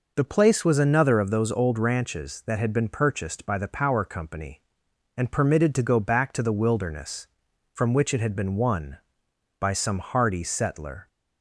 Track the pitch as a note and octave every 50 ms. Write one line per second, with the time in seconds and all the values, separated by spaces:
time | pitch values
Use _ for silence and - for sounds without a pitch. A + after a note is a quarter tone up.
0 | _ _ _ - C3+ _ - - G#3 A3 A3 - - E3+ D3+ C#3+ C#3+ C#3+ C#3+ D#3
1 | D#3 C#3 A#2+ G#2+ G2+ F#2+ A2 A2 A2 A2 - A#2 B2 B2+ A#2+ A2 A2 A#2+ B2 B2+
2 | A#2+ - - E2 C#2+ C2+ - - _ - A2+ G2+ A#2 A2 G#2+ A#2 A2+ G#2 - -
3 | D3 D3 - - - D#2+ - - - - G#2 F#2+ G2 F#2+ - - C#3+ C#3+ C3 A2
4 | F#2+ _ - F2 E2 D#2+ - D#2 D#2 C#2 C2+ _ _ _ _ _ _ _ _ _
5 | _ _ _ - B2+ A2+ - - C#3+ C#3 D3+ D#3+ E3 D#3+ C3 C3+ A#2+ A#2 B2 A#2
6 | G2+ - A#2 B2 C3+ - - - A#2 A2+ G#2+ G2+ A2 A#2 A#2 G#2+ F#2+ E2+ D2+ D2
7 | C2 - - - - _ _ _ _ _ _ _ _ _ _ - A#2+ A#2 A#2+ C#3
8 | C#3+ - - A2+ A2+ A2+ G2 G#2 G2+ F#2+ G2 G2+ A#2+ B2+ G#2+ F2 D2+ C#2 C#2 -
9 | _ _ _ _ _ _ _ _ _ _ _ _ F#2+ G2 G2 - - A#2 G2+ F#2
10 | - - - B2+ A#2+ A2 F#2 F2 F2 - - - A2+ F#2+ - - D2+ C#2+ C2+ -
11 | - _ _ _ _ _ _ _